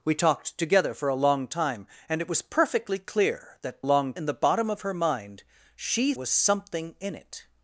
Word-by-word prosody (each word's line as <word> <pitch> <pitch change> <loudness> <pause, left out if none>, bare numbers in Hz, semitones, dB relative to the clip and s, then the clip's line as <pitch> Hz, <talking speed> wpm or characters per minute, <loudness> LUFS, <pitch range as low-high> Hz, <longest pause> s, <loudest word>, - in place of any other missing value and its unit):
We 155 0 +1
talked 155 -1 +1
together 180 +3 +3
for 140 - -3
a 135 - +1
long 140 -1 +2
time 140 - -3 0.2
and 160 +1 -1
it 170 - -4
was 170 -3 +1
perfectly 230 -11 0
clear 465 - -1
that - - -9
long 140 -1 +2
in 160 - -8
the 145 - -1
bottom 230 +7 +2
of 210 - -3
her 195 -1 -3
mind, 125 - -3 0.3
she 265 +5 +1
was - - -5
something 195 -5 +2
in 200 +1 -6
it. - - -14
165 Hz, 195 wpm, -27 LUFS, 140-200 Hz, 0.3 s, together